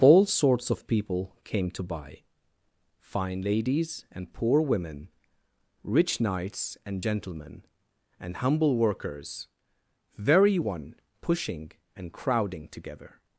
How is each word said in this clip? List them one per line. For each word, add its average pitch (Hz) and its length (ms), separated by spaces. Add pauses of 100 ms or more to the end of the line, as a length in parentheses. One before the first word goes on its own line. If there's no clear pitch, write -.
All 165 240
sorts 131 460
of - 160
people 95 560
came 92 340
to 98 60
buy: 78 380 (800)
fine 95 440
ladies 117 720
and 92 180
poor 127 300
women, 85 480 (720)
rich 127 380
knights 95 640
and 95 180
gentlemen, 90 640 (540)
and 90 180
humble 147 400
workers, 98 720 (680)
very 185 440
one 90 400 (240)
pushing 82 500 (240)
and 90 160
crowding 98 560
together. 76 540 (180)